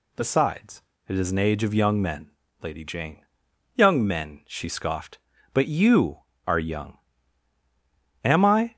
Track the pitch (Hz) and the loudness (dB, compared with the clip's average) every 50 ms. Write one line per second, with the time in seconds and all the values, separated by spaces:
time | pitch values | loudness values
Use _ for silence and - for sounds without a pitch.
0 | _ _ _ - 120 - - 160 147 98 82 - - - - - _ _ _ _ | _ _ _ -6 -6 0 2 2 2 2 -2 -8 -16 -20 -20 -20 _ _ _ _
1 | _ - 98 95 92 90 95 95 98 104 107 104 113 107 107 107 104 104 107 104 | _ -4 -2 -2 -2 0 0 0 2 2 2 0 0 0 2 2 2 2 2 0
2 | 98 87 76 73 76 - _ _ _ _ _ _ - 82 76 80 78 78 - 85 | 0 -2 -4 -6 -12 -20 _ _ _ _ _ _ -12 -10 -10 -10 -12 -10 -10 -10
3 | 80 78 78 - _ _ _ _ _ _ _ _ _ _ _ - 214 196 180 135 | -10 -10 -12 -18 _ _ _ _ _ _ _ _ _ _ _ 4 4 4 4 2
4 | 110 101 90 80 78 76 73 - _ _ - - - 82 - - - 82 80 78 | 0 0 -2 -4 -6 -8 -14 -20 _ _ -12 -10 -10 -8 -10 -6 -6 -4 -6 -6
5 | - - - _ _ _ _ _ _ _ _ 131 135 160 147 160 196 233 247 180 | -8 -16 -20 _ _ _ _ _ _ _ _ 0 0 0 0 2 4 6 6 4
6 | 107 73 - - _ _ _ _ _ - 85 85 80 80 78 76 71 71 - _ | 4 2 -4 -12 _ _ _ _ _ -2 0 0 0 -2 -6 -8 -10 -12 -18 _
7 | _ _ _ _ _ _ _ _ _ _ _ _ _ _ _ _ _ _ _ _ | _ _ _ _ _ _ _ _ _ _ _ _ _ _ _ _ _ _ _ _
8 | _ _ _ _ - 113 147 175 196 202 208 220 233 233 _ | _ _ _ _ 0 0 2 4 4 4 4 2 0 -2 _